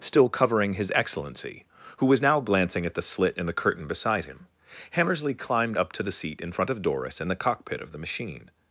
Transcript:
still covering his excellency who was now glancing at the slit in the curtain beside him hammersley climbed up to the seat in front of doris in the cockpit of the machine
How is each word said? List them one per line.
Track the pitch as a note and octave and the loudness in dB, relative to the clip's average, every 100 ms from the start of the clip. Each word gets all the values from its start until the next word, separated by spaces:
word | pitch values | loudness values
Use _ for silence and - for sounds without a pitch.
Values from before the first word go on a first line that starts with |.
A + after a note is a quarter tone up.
still | - D3+ B2+ | 4 6 6
covering | - B2 A2 G2+ | 4 2 4 2
his | G2 G2 | 0 0
excellency | - A2+ - C#2+ B1+ - - _ - - - | 0 0 -4 -6 -8 -10 -12 _ -20 -20 0
who | C3 | 4
was | C3 | 6
now | C#3 D3+ | 4 2
glancing | A2+ G2 F2+ F2+ E2+ | 2 2 2 0 -2
at | |
the | F2+ | -2
slit | - - F#2 - | -2 2 2 2
in | |
the | E2+ | -4
curtain | - G#2 F2 | 0 0 0
beside | D#2 F2 A2+ G#2 | -4 -2 0 -2
him | - - - _ _ - - | -4 -14 -20 _ _ -20 -6
hammersley | - F3 E3 D3 | 0 0 0 -2
climbed | C3 - A#2+ A#2 | -4 0 0 2
up | G2 F#2 | 0 -2
to | - | -2
the | F#2+ | -2
seat | - D#2 D2+ | -2 -4 -8
in | E2+ | -6
front | - F#2+ | -2 -2
of | A#2+ | 0
doris | F2 C2+ B1+ - | 0 -2 -4 -6
in | E2+ | -4
the | |
cockpit | F#2 B2+ A2+ - - | 0 -2 -2 -6 -8
of | - | -8
the | D#2 | -8
machine | D#2 - A2+ B1+ - _ _ | -6 -6 -8 -12 -18 _ _